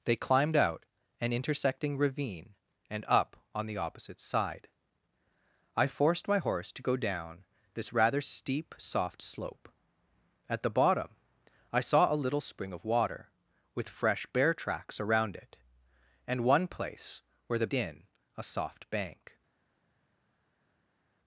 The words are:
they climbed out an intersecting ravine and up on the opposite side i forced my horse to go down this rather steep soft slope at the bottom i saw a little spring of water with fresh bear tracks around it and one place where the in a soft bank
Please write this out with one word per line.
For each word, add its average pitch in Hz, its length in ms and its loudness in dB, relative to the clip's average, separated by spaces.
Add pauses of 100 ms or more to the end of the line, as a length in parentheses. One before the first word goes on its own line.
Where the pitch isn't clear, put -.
they 120 100 4
climbed 147 400 2
out 90 300 2 (340)
an 120 140 0
intersecting 139 640 0
ravine 135 580 -2 (340)
and 107 180 -6
up 120 300 4 (160)
on 107 140 -4
the 107 100 -6
opposite 87 420 -6
side 95 480 -2 (1080)
i 123 100 4
forced 156 400 2
my 202 120 4
horse 98 340 -2
to - 100 -14
go 127 140 0
down 90 480 -4 (300)
this 113 200 -8
rather 117 280 4
steep - 560 -6
soft - 440 -4
slope - 480 -10 (760)
at 117 160 -4
the 117 60 2
bottom 131 400 2 (600)
i 123 100 2
saw 165 300 4
a 151 120 0
little 143 180 0
spring 95 320 -8
of 85 100 -12
water 107 460 0 (460)
with 117 140 -4
fresh - 380 0
bear 147 260 2
tracks - 460 -6
around 110 360 0
it - 220 -18 (680)
and 127 180 -2
one 147 220 6
place - 560 -10 (260)
where 117 120 0
the 110 140 2
in 85 320 -4 (320)
a 107 60 -10
soft - 480 -6
bank 98 460 -8 (1900)